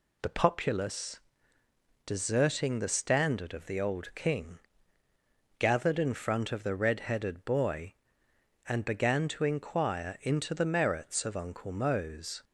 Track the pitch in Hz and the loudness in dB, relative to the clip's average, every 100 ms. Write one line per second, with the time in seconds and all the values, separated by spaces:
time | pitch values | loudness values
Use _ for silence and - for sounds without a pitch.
0 | _ _ 90 - 170 - - 101 101 - | _ _ -6 4 4 4 -2 0 -2 -4
1 | - - _ _ _ _ _ _ _ _ | -10 -12 _ _ _ _ _ _ _ _
2 | - 101 - 113 151 - 139 120 104 - | -6 -4 0 4 4 2 -2 0 -2 -2
3 | - 135 160 113 87 80 - 95 101 92 | 4 4 4 0 -2 -10 -6 -2 0 -2
4 | - - 165 127 80 87 _ _ _ _ | -8 -4 -2 -2 -6 -16 _ _ _ _
5 | _ _ _ _ _ _ 110 123 170 160 | _ _ _ _ _ _ 2 4 4 2
6 | 147 110 - 113 110 110 104 95 110 113 | 0 0 -2 0 -2 -4 -2 2 2 2
7 | - 113 104 90 - 135 117 78 85 _ | -2 -2 -2 -4 -2 0 0 -2 -10 _
8 | _ _ _ _ _ _ - 120 110 107 | _ _ _ _ _ _ -4 -2 -2 2
9 | 120 135 156 - 151 147 - 170 139 87 | 2 4 0 0 0 0 -2 0 0 0
10 | 87 - 127 151 - 160 165 170 135 80 | -6 -6 0 0 -2 -2 0 2 2 0
11 | - - 113 98 87 87 101 92 135 123 | -4 -4 -4 -4 -6 -8 -6 -2 0 0
12 | 80 78 82 - _ | -2 -8 -10 -12 _